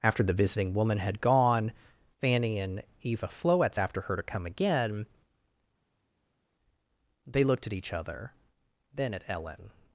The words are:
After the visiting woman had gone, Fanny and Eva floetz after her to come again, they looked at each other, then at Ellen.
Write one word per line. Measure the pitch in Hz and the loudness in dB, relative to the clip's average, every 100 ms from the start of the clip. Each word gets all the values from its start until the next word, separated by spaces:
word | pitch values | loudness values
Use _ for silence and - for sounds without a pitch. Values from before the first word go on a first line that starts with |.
After | 110 - | 2 4
the | 95 | 2
visiting | 95 98 107 95 | 4 2 2 0
woman | 98 110 104 | 2 2 2
had | 95 107 | -2 0
gone, | 120 131 123 117 110 - - _ _ _ | 2 4 4 2 0 -6 -20 _ _ _
Fanny | 131 123 117 104 | 0 2 0 -2
and | 95 95 - _ | -4 -6 -12 _
Eva | 120 113 - | -4 -4 -6
floetz | - 170 180 135 - | -2 2 2 2 2
after | 95 95 | 0 -4
her | - 90 | -4 -6
to | |
come | - 104 85 | -4 -6 -6
again, | - 196 147 117 107 107 _ _ _ _ _ _ _ _ _ _ _ _ _ _ _ _ _ _ _ _ _ - | -2 0 2 0 -4 -8 _ _ _ _ _ _ _ _ _ _ _ _ _ _ _ _ _ _ _ _ _ -2
they | 135 | 2
looked | 135 127 113 | 4 2 0
at | |
each | 98 - | -6 -4
other, | 82 80 - 131 _ _ _ _ _ _ | -6 -6 -10 -12 _ _ _ _ _ _
then | 139 131 | -4 -4
at | 92 - | -4 -6
Ellen. | 87 80 71 92 - - | -6 -6 -12 -18 -20 -20